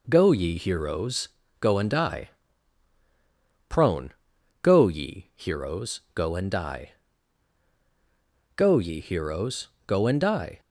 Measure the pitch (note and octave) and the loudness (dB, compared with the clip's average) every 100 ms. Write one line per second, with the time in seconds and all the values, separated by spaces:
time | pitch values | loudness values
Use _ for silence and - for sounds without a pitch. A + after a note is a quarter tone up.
0 | - E3 G3 B2 E2+ E2+ G2 F2 D2+ D2+ | 4 6 6 4 0 -2 -4 -4 -4 -6
1 | A#2 A#2+ - _ _ _ A2 G2+ G#2 D3 | -6 -8 -10 _ _ _ 0 0 0 -2
2 | E3 - - _ _ _ _ _ _ _ | -4 -6 -14 _ _ _ _ _ _ _
3 | _ _ _ _ _ _ _ - D3 D#2 | _ _ _ _ _ _ _ 2 2 2
4 | C2 _ _ _ _ _ - F3+ G#2+ D2+ | -8 _ _ _ _ _ 4 6 6 2
5 | C#2 F2+ - _ - D2+ C2+ F2 A#2 - | -8 -12 -20 _ -8 -6 -6 -8 -8 -12
6 | _ - E2 F2 F#2+ F#2+ D#2 C2+ - _ | _ -4 -4 -2 -4 -4 -6 -10 -14 _
7 | _ _ _ _ _ _ _ _ _ _ | _ _ _ _ _ _ _ _ _ _
8 | _ _ _ _ _ - G3+ D#3 E2+ D#2+ | _ _ _ _ _ 2 4 4 2 -8
9 | - E2+ D#2 D#2 A#2 - - _ - G2 | -4 -4 -2 -4 -4 -6 -14 _ -2 0
10 | A2+ C#3+ F#3+ G3+ E2 - _ | 2 2 0 -2 -6 -14 _